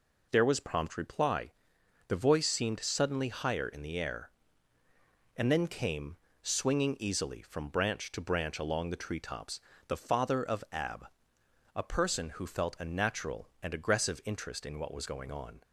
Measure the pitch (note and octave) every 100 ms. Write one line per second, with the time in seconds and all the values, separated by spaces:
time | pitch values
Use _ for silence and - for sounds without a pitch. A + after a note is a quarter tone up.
0 | _ _ _ A2+ A#2+ C#3 - E2 D#2+ -
1 | - - D3+ E2+ A#1+ _ _ _ _ _
2 | - F2+ B2+ D#3 D3+ - A#2 A2 - -
3 | C#3+ C3+ C3 - C3+ F#2+ B1+ D2 D2 F2
4 | D#2 A#1+ - _ _ _ _ _ _ _
5 | _ _ _ - A#2 D#3 E3+ - G#2 D2
6 | C#2+ E2+ _ _ - - C3 C#3+ C#3 -
7 | G#2 F#2 D2+ A#1 - - D2 F2+ G2+ G2
8 | - - E2+ F2 D#2 - D#2 D#2 E2+ F2
9 | - E2 - A#1+ A1 - - - - -
10 | - A#2+ B2+ C3 - G#2+ - D#2+ C2 A1
11 | G#1+ _ _ _ _ _ _ - - -
12 | F3+ - E2 - F2+ - E2+ - E2+ F2
13 | G#2 - D2+ A1 - _ F2 E2 D#2+ G#2
14 | - D#2+ - G#2 - - D2 D2+ D2+ C#2+
15 | - C2+ C2+ D2 A#1+ A#1+ _